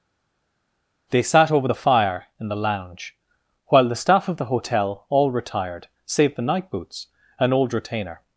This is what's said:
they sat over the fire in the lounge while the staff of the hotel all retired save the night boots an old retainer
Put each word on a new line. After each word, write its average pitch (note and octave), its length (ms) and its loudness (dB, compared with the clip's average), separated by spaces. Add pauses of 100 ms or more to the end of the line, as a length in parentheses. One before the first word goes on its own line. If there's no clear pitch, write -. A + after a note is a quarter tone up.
(1120)
they B2 120 4
sat D#3+ 280 4
over C3+ 180 2
the A#2+ 80 0
fire G#2 520 0 (120)
in A2 100 -8
the G#2 60 -4
lounge G2 640 -6 (500)
while C3 220 6
the A#2+ 60 -2
staff F#3+ 340 0
of E3+ 80 -4
the C#3 80 -6
hotel G#2+ 640 -4
all C#3 220 2
retired F#2 560 -6 (180)
save D3 300 0
the B2+ 60 -8
night F3 300 -4
boots - 380 -10 (320)
an B2+ 140 2
old C3 200 0
retainer G#2 500 -8 (140)